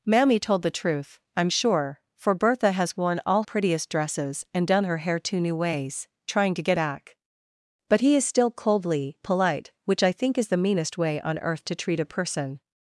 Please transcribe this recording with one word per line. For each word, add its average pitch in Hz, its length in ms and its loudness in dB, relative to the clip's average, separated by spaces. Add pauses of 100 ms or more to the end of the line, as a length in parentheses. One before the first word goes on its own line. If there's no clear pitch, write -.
Mammy 233 360 4
told 190 240 0
the 170 80 2
truth, - 480 -4 (180)
I'm 175 120 2
sure, 151 520 0 (140)
for - 180 0
Bertha 220 380 2
has 185 260 -2
worn 175 260 0
all 202 200 2
prettiest 196 480 -2
dresses 151 640 -4
and 175 140 0
done 196 160 2
her 175 140 -2
hair 170 200 -2
two 180 220 -4
new 170 160 0
ways, 160 540 -4 (180)
trying 196 280 0
to 160 80 -6
get 175 160 2
back; 151 420 -4 (720)
but 214 140 4
he 285 120 4
is 277 120 2
still 240 260 2
"coldly 170 720 -2
polite," 180 480 -2 (140)
which 190 180 2
I 185 80 4
think 254 260 -2
is 233 120 -2
the 180 80 2
meanest 180 400 0
way 160 240 -2
on 156 160 -4
earth 160 260 -4
to 170 120 -6
treat 165 260 -2
a 151 40 -2
person. 139 540 -6 (260)